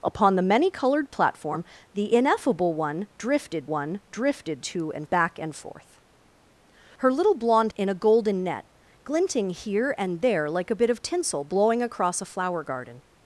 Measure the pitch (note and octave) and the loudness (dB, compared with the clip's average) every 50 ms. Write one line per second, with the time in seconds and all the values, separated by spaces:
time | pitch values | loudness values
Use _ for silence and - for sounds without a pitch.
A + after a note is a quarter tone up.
0 | - F3+ - - G#3+ G3 F#3+ F#3 F3+ F#3+ G3+ A#3+ E4 F#4+ - - - B3+ C#4+ D4+ | -4 -4 0 4 4 4 6 4 4 4 4 4 4 2 0 0 0 2 2 2
1 | C#4+ - - - F3 C3+ - - - D3+ D3+ D#3+ F3 - - - - _ _ G3 | -2 -4 0 0 0 0 0 -2 -6 -6 -6 -6 -8 -10 -18 -20 -20 _ _ -4
2 | G#3 G#3 A3+ A#3+ B3+ C#4+ F#4+ A4+ - C#4+ G#3 D#3 F3+ F3 D#3+ D#3 D#3 D3 D3 E3 | 0 2 4 4 4 4 2 2 0 -2 0 2 0 0 2 0 -2 -2 -2 -4
3 | G#3 - _ - - A#3 C#4+ C#4+ - - - D#3+ C3 C#3 D3+ D3 C#3+ D3+ F3+ G#3 | -6 -8 _ -10 -2 0 0 0 -2 -4 -8 -8 -4 -4 -4 -4 -2 -4 -6 -8
4 | _ _ - G3+ B3 C#4 C#4 - - E3 D3+ B2+ - - - F3+ E3 D#3 - - | _ _ -8 -2 0 0 -2 -2 -6 -8 -8 -6 -8 -8 -6 -4 -4 -4 -6 -8
5 | D3+ - - F3 E3 E3 - - D#3+ D#3+ D3 - - - - - - _ - _ | -4 0 2 2 2 0 -2 -8 -10 -10 -10 -12 -16 -16 -18 -18 -20 _ -20 _
6 | _ _ _ _ _ _ _ _ _ _ _ _ _ _ _ - - - - - | _ _ _ _ _ _ _ _ _ _ _ _ _ _ _ -20 -20 -20 -8 0
7 | - C4 C4 C#4 F#4+ G#4+ F#4+ A#3+ A3+ A#3 A3+ A3 A3 G#3+ - - G3 G3 G3 F3 | 2 2 2 4 2 2 2 2 2 4 4 4 4 2 -2 -2 -2 -2 -2 2
8 | - A3 A3 A#3 G#3 G#3+ G3 F#3 F#3 F3 D3 G2+ - _ _ _ _ _ _ _ | 4 4 4 6 4 2 -2 0 -2 -4 -6 -6 -10 _ _ _ _ _ _ _
9 | _ - D4 E4 F#4 F#4+ - B3+ G3 F#3 F3 - - G#3+ G3 G#3 B3 C#4+ - - | _ -4 0 0 0 0 0 -2 -2 -2 -4 -6 -6 -2 -2 0 0 0 -2 -2
10 | G3+ F#3 F3 E3 G3+ B3+ G#3+ D#3+ D3+ D3 D#3+ F3+ F3+ - A3+ F#3 A#3 A3 A#3+ A3+ | -4 -4 -2 0 0 2 2 2 0 0 -2 -4 -2 -2 0 0 2 0 0 -2
11 | - - E4+ F4+ E4 - - C#3+ C#3+ D3 F3+ G3 G#3 A3+ A3+ A#3+ A#3+ A#3 - - | -4 -4 -4 -2 -2 -2 -4 -6 -4 -2 2 2 4 4 2 0 -2 -4 -2 0
12 | F#3+ F3 F3 - F#3+ - - G3 F3+ F3+ F3+ E3 D3 D3 C3+ B2+ B2 A#2+ A#2+ B2+ | 0 0 0 -4 -8 -8 -6 -4 -4 -2 -2 -4 -4 -6 -6 -8 -8 -12 -16 -20
13 | _ _ _ _ _ | _ _ _ _ _